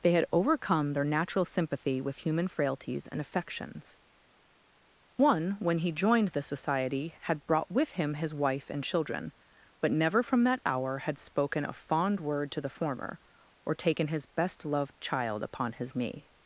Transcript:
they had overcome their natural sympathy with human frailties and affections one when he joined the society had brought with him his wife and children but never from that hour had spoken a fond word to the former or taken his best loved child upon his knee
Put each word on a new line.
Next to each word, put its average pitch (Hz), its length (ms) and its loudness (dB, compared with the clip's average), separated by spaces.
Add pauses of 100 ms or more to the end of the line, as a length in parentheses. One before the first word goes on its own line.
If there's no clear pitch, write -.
they 175 120 6
had 170 180 4
overcome 170 640 2
their 143 100 0
natural 156 420 2
sympathy 143 560 -2
with 139 180 -6
human 160 280 0
frailties 139 600 -4
and - 140 -6
affections - 760 -8 (1160)
one 202 440 4
when 170 200 2
he 170 120 0
joined 208 380 4
the 147 120 -2
society 139 800 -2
had 156 240 -2
brought 160 240 0
with 262 220 0
him 151 240 -2
his 151 180 -4
wife 139 380 -2
and 143 120 -4
children 147 500 -4 (460)
but 156 120 2
never 165 320 4
from 240 200 2
that 254 220 2
hour 131 340 -2
had 147 200 -4
spoken - 440 -2
a - 100 -6
fond 185 460 0
word 147 340 -2
to 151 80 -2
the 139 80 -4
former - 500 -4 (460)
or 156 100 0
taken 160 320 0
his 156 180 -4
best - 400 -4
loved 143 340 -2
child 113 440 -2
upon 120 300 -4
his 123 220 -8
knee - 360 -6 (140)